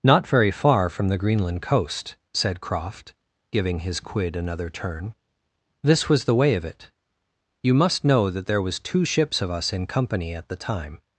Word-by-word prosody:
"Not 140 +7 +7
very 115 -7 +4
far 100 -4 +3
from 95 +2 -2
the 95 - +1
Greenland 95 -3 -1
coast," - - -1 0.2
said - - 0
Croft, - - -7 0.4
giving 90 -2 -1
his 90 +1 -4
quid 90 -5 -4
another 85 0 -5
turn. 90 +4 -8 0.7
"This 155 +2 +4
was 145 -6 +4
the 120 - +3
way 140 +4 +5
of 85 - -4
it. 80 - -13 0.7
You 125 0 +4
must 170 +6 +3
know 125 -9 +4
that 95 0 -7
there 105 -1 +1
was 95 -2 -3
two 180 -1 0
ships 155 -5 +1
of 95 - -2
us 85 +3 -2
in 90 -1 -3
company 95 -8 -3
at 85 +1 -11
the 90 - -7
time. 85 -7 -7
95 Hz, 190 wpm, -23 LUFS, 90-130 Hz, 0.7 s, Not